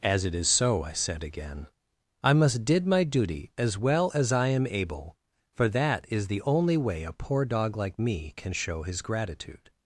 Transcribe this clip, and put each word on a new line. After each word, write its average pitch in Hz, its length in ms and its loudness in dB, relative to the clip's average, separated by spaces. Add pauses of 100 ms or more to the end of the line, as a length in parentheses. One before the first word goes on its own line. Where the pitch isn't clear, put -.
"As 98 220 2
it 87 80 0
is 85 160 0
so," 120 320 4
I 78 120 -6
said 85 300 -4
again, 76 440 -10 (560)
"I 135 100 6
must 131 320 4
did 180 220 2
my 185 160 4
duty 110 520 0
as 117 220 -2
well 147 380 2
as 131 160 2
I 127 160 2
am 131 180 2
able, 82 500 -4 (380)
for 117 160 2
that 127 400 0
is 107 160 -2
the 101 160 -2
only 165 360 2
way 101 260 -2
a 80 100 -6
poor 139 320 -2
dog 110 320 -2
like 98 220 -4
me 92 360 -2
can 92 180 -6
show 82 280 -4
his 90 220 -6
gratitude." 110 680 -8 (160)